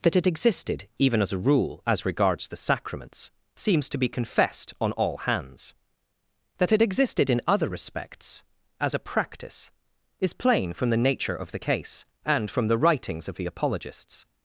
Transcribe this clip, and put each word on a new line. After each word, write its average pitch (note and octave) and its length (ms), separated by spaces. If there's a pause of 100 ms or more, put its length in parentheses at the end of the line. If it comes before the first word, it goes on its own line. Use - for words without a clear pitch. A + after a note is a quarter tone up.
That E3 120
it F3 100
existed E3 600 (100)
even A#2 240
as G2 100
a G2 60
rule, F#2+ 480
as A2+ 200
regards F#2 420
the - 80
Sacraments, - 760 (260)
seems E3 340
to - 80
be B2+ 120
confessed - 720
on G#2+ 120
all F#2+ 240
hands. C#2+ 580 (840)
That F3+ 140
it G#3 100
existed G#3 480
in A#2+ 180
other F3 220
respects, - 760 (360)
as C#3+ 140
a C#3 60
practice, - 720 (480)
is F#3 140
plain B2+ 380
from B2 180
the A2+ 80
nature B2 380
of - 160
the - 80
case, - 480 (180)
and C3 260
from A#2 200
the A2+ 100
writings B2 500
of F2 80
the F2+ 100
Apologists. - 800 (180)